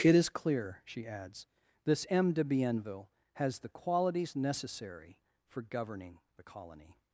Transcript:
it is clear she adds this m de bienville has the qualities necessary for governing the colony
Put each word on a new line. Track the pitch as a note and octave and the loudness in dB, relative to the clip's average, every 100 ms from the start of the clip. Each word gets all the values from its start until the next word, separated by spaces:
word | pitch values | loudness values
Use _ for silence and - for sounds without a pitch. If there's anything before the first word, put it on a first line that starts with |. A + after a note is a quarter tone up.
it | D#3+ | 10
is | E3+ E3 | 8 6
clear | - E3 C3+ G2+ F#2+ | -2 -2 -2 -4 -12
she | - B2 A2 | -14 -12 -10
adds | G#2 F#2 - - _ _ _ | -10 -10 -14 -18 _ _ _
this | - D3+ - | 0 0 2
m | F3+ F#3 | 2 4
de | D#3+ | 2
bienville | C#3+ C3+ B2+ A2+ G#2 G2 G2+ _ _ | 2 2 2 0 -4 -10 -14 _ _
has | - C#3 A#2+ | -4 -2 -2
the | A2+ | -12
qualities | - - F3 F#3 F3 E3+ C#3 | -10 -2 2 2 0 -4 -2
necessary | C3+ C#3 - - G2+ E2+ E2 - _ _ _ | -2 -2 -6 -10 -12 -14 -18 -20 _ _ _
for | - | -12
governing | A2+ B2 A2 G2+ F2+ E2+ _ - | -8 -8 -6 -10 -12 -18 _ -20
the | |
colony | - G#2 E2+ D#2 D#2 - _ | -18 -16 -16 -18 -20 -20 _